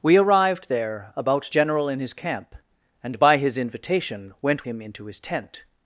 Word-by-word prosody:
We 165 +4 +8
arrived 190 -2 +4
there 110 -4 -4
about 135 +1 -1
general 150 -1 +2
in 135 -1 -3
his 130 -3 -2
camp, - - -7 0.5
and 120 -1 -8
by 150 0 +7
his 140 -2 0
invitation 120 - -3
went 145 -2 -1
him 115 -2 -9
into 105 -1 -14
his 105 - -7
tent. - - -7
135 Hz, 175 wpm, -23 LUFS, 115-150 Hz, 0.5 s, We